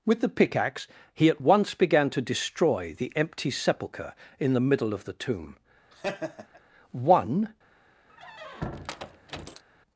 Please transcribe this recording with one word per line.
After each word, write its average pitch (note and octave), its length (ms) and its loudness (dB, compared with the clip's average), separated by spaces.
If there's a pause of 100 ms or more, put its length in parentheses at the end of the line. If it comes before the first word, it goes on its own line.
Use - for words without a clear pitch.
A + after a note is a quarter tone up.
With A3+ 180 2
the A#3+ 80 0
pickaxe - 580 0 (260)
he D#3+ 160 6
at D3 140 0
once G3 340 4
began D3+ 360 4
to C#3+ 100 -4
destroy A2 760 -2
the B2+ 200 -6
empty D#3 340 -2
sepulchre - 600 -4 (260)
in C3+ 140 0
the A#2+ 80 2
middle C3 320 2
of F#2+ 100 -8
the - 100 -12
tomb. E2 440 -8 (1300)
One C#3 640 2 (2500)